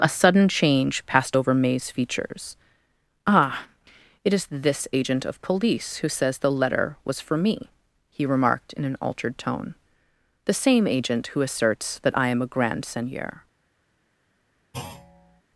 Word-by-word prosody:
A 160 - +6
sudden 195 +3 +6
change 140 -7 +2
passed 130 0 +3
over 130 0 +3
May's 130 0 +1
features. 125 -2 -5 0.7
"Ah! - - +4 0.6
it 205 - +1
is 195 -3 +1
this 145 -1 -1
agent 130 0 0
of - - -8
police 190 -3 -1
who - - +1
says 130 -3 -1
the 140 - +1
letter 135 +2 0
was 135 -1 -4
for 155 -1 -3
me," 215 +5 -1 0.4
he 145 - -3
remarked 130 -3 +1
in 145 - -5
an 135 0 -4
altered - - -5
tone. - - -6 0.7
"The - - +2
same 250 -6 +4
agent 120 -2 -1
who 145 - -3
asserts 115 -5 -1
that - - +1
I 135 -1 +3
am 125 0 0
a 130 - -4
grand 120 -2 -1
seigneur." 120 +1 -8
135 Hz, 145 wpm, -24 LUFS, 130-155 Hz, 0.7 s, A